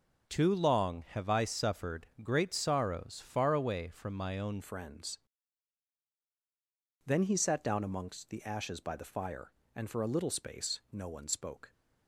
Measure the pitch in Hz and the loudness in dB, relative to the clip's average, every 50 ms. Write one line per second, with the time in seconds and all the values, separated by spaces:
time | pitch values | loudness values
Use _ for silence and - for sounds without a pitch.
0 | _ _ _ _ _ _ - - 151 185 202 185 170 151 131 110 98 90 85 85 | _ _ _ _ _ _ 2 4 6 6 6 6 6 6 8 6 6 2 0 -4
1 | 82 - - 107 92 98 107 113 113 - - - - 110 98 - - 87 82 82 | -8 -6 -6 -4 2 4 4 4 4 2 0 0 0 0 0 0 -4 -4 -4 -6
2 | - - _ - 110 110 123 151 185 190 - - - - 147 139 120 98 85 85 | -8 -16 _ -12 -4 0 2 2 2 2 -2 -2 2 2 2 4 2 2 0 -2
3 | - - - - - - - 127 131 143 156 147 135 123 101 90 82 85 - - | -6 -10 -14 -16 -16 -4 0 2 4 4 4 4 2 2 0 0 -2 -6 -10 -8
4 | - 107 98 95 95 95 95 95 101 104 104 98 90 - 101 92 87 76 73 80 | -6 -4 -4 -2 -2 -2 -2 0 -2 -2 -2 -4 -6 -6 -8 -8 -8 -10 -14 -10
5 | 85 - - _ _ _ _ _ _ _ _ _ _ _ _ _ _ _ _ _ | -10 -10 -10 _ _ _ _ _ _ _ _ _ _ _ _ _ _ _ _ _
6 | _ _ _ _ _ _ _ _ _ _ _ _ _ _ _ _ _ _ _ _ | _ _ _ _ _ _ _ _ _ _ _ _ _ _ _ _ _ _ _ _
7 | _ 135 139 165 190 190 208 180 - - 156 143 - 120 104 104 101 98 95 92 | _ 2 2 4 4 2 2 2 4 2 2 2 2 0 0 0 0 0 -2 -4
8 | 90 90 - - - _ 110 110 - 107 107 107 - - 90 80 _ 85 80 78 | -4 -6 -10 -14 -12 _ -10 -8 -6 -4 -4 -4 -4 -4 -8 -6 _ -6 -6 -6
9 | - - - 110 92 92 80 64 - - _ _ _ _ _ 117 113 107 - 117 | -8 -6 -6 -4 -4 -4 -6 -8 -10 -14 _ _ _ _ _ -8 -8 -4 -2 -2
10 | 110 110 127 170 180 135 - - - - - - - - - - _ _ - 101 | -2 0 0 0 0 -2 -4 -4 -6 -8 -8 -6 -4 -4 -4 -6 _ _ -8 -8
11 | 95 87 80 73 71 73 - - - 85 69 - - - _ _ _ _ _ _ | -6 -6 -8 -10 -6 -6 -6 -4 -4 -10 -10 -10 -16 -20 _ _ _ _ _ _
12 | _ | _